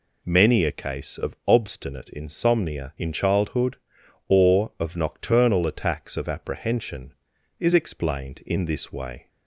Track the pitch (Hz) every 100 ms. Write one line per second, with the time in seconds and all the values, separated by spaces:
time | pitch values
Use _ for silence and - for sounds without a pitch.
0 | _ _ - 87 110 117 78 - - 67
1 | - - - - - 120 107 - - 67
2 | - - 76 - 120 117 87 73 67 -
3 | 85 - 95 101 104 123 127 - _ _
4 | _ _ _ 98 92 95 110 _ 82 82
5 | 78 _ - 117 123 98 82 - 95 76
6 | - - 76 73 - 69 110 120 - 69
7 | 65 _ _ _ _ _ - 175 - -
8 | 80 69 67 67 - 101 82 78 - 67
9 | 64 62 _ _